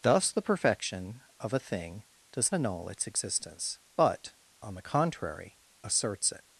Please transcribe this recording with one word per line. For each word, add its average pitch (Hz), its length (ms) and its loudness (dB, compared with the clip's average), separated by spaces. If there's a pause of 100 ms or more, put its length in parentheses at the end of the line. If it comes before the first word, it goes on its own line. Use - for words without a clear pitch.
Thus, 147 280 6
the 214 100 0
perfection 107 800 0 (180)
of 107 140 -4
a 131 60 2
thing 90 460 -6 (260)
does - 220 0
annul 95 340 0
its - 180 -6
existence, - 720 -6 (160)
but, - 380 4 (300)
on 104 120 -10
the 90 80 -10
contrary, 95 800 -2 (240)
asserts - 480 0
it. - 140 -18 (140)